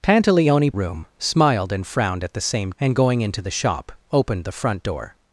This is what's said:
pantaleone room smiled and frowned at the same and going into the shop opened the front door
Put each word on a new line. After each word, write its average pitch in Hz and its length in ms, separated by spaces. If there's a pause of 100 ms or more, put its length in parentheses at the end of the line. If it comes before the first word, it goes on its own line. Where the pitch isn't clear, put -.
pantaleone 165 680
room 82 360 (120)
smiled 120 540
and 95 120
frowned 92 380
at 90 120
the 98 60
same 98 380
and 131 160
going 123 280
into 107 180
the 95 100
shop - 420 (200)
opened 120 320
the 90 80
front 104 320
door 71 320 (160)